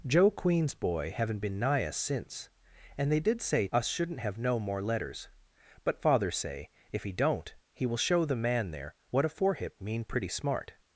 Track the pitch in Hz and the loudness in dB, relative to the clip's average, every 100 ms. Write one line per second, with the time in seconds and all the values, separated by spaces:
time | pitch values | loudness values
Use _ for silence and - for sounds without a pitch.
0 | 127 156 202 - 180 170 156 - 95 85 | 4 6 6 4 2 2 0 0 -2 0
1 | 76 - 110 107 104 98 123 143 80 - | -2 -2 -2 0 -2 -2 0 2 0 -4
2 | - 135 - - - _ _ - - - | -2 -4 -4 -12 -14 _ _ -20 -16 -4
3 | 143 151 180 240 - 135 98 120 - - | 2 2 2 0 0 0 2 0 0 -2
4 | 170 139 107 101 123 120 101 98 101 113 | -4 -2 -4 -2 0 0 0 -2 0 -2
5 | - - - - _ _ - - - - | -4 -8 -16 -20 _ _ -20 -4 -4 2
6 | 156 131 98 - 80 71 71 _ _ 104 | 4 4 2 -2 -6 -8 -12 _ _ -6
7 | 101 90 147 107 - - _ - 127 117 | -4 0 0 0 -6 -18 _ -4 -2 0
8 | - 175 156 123 120 123 98 76 71 _ | 2 2 2 0 2 0 -2 -6 -10 _
9 | _ 127 151 - 190 190 85 _ 98 113 | _ 0 0 2 0 0 -6 _ -4 -4
10 | 113 127 95 - - 135 - - _ | -2 -2 -2 -4 -2 -2 -6 -20 _